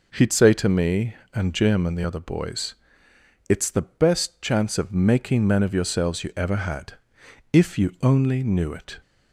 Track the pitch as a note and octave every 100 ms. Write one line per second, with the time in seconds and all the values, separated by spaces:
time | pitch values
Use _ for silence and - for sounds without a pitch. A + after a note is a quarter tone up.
0 | _ - A#2+ - A2+ G#2+ G#2 F#2 E2+ F#2+
1 | A#2+ - _ A2 F#2 E2+ G#2+ G2+ E2+ E2+
2 | F2 E2 E2+ E2 D#2 E2 - - _ _
3 | _ _ _ _ _ G2+ - - - _
4 | D#3+ E3+ - _ - A2+ G#2+ - E2+ F#2
5 | F#2+ B2 - B2 G2+ G2+ G2 F#2+ F2 -
6 | F2 E2+ - - F2+ G2 F2+ C#2+ - -
7 | _ _ - - _ D#3+ F3+ - F#2+ -
8 | B2+ C3+ C3 B2+ B2+ F#2 D#2 D2 - -
9 | _ _ _